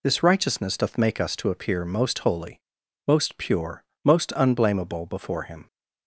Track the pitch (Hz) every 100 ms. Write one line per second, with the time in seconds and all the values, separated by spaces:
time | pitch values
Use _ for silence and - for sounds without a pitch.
0 | 139 - 170 190 - - 95 - - -
1 | 113 - 87 - 104 90 - 90 87 98
2 | 123 - 117 85 82 - _ _ _ _
3 | - 151 - - - 95 82 - _ _
4 | 143 165 - 151 131 120 107 98 90 85
5 | 85 95 - 85 - 82 - _ _ _